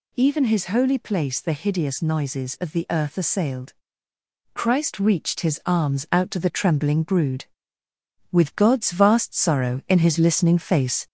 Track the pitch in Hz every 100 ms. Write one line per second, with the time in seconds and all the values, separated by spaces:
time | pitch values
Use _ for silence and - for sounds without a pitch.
0 | _ - 269 294 247 214 - 214 262 269
1 | - 196 139 - - 151 202 185 147 -
2 | 160 156 139 135 131 - 160 170 - 165
3 | 151 - 175 202 151 131 127 _ _ _
4 | _ _ _ _ _ - 226 262 302 -
5 | 202 190 - - 165 151 - 175 147 139
6 | - 175 185 180 175 - 190 151 147 151
7 | 160 185 143 131 - _ _ _ _ _
8 | _ _ _ 175 156 - 208 247 - 175
9 | 202 233 - - - 143 127 127 - 185
10 | 165 156 165 - 170 170 - 160 127 -
11 | -